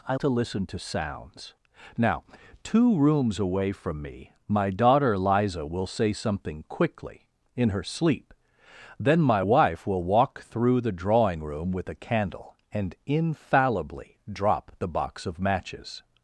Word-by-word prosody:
I 130 - 0
to 145 - +1
listen 120 -5 -1
to - - -10
sounds. - - -8 0.4
Now, - - +1 0.4
two 230 0 +4
rooms 140 -7 +3
away 95 0 0
from 85 -6 -8
me 70 - -14 0.2
my 100 -1 +2
daughter 120 +2 +5
Liza 95 -3 +1
will 90 +4 -5
say 105 +1 0
something 100 -9 -5
quickly, - - -4 0.3
in 120 -2 +2
her 100 -3 -4
sleep; - - -1 0.7
then 155 +5 +4
my 115 - +4
wife 90 -2 +3
will 95 -3 -1
walk 105 +9 +2
through 125 +2 +1
the 115 -2 -2
drawing 100 -1 +2
room 75 +4 -6
with 90 -1 -5
a - - -9
candle 105 -7 -4 0.2
and 95 -5 -5
infallibly 140 - 0
drop 100 +1 -1
the - - -4
box - - -5
of - - -7
matches. 95 -1 -4
105 Hz, 150 wpm, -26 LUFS, 95-125 Hz, 0.7 s, daughter